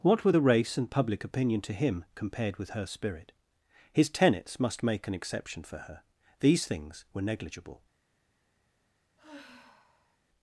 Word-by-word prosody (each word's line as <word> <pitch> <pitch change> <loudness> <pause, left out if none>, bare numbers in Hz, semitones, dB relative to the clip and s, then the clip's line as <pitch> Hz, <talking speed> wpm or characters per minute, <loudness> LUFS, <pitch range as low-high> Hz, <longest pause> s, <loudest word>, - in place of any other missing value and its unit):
What 215 +5 +5
were 195 - +8
the 170 -3 +6
race 120 -4 +4
and 125 -5 -1
public 115 -7 -1
opinion 120 -5 0
to 110 - -7
him 90 -3 -1
compared 105 0 -5
with - - -9
her - - -6
spirit? - - -8 0.6
His 155 0 +5
tenets 185 +4 +3
must 125 -3 -2
make 110 -4 -2
an 95 - -3
exception 90 - -8
for - - -13
her. - - -16 0.4
These 160 +5 +5
things 75 0 -8
were 100 - -5
negligible. 110 +2 -7
115 Hz, 145 wpm, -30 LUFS, 100-150 Hz, 0.6 s, were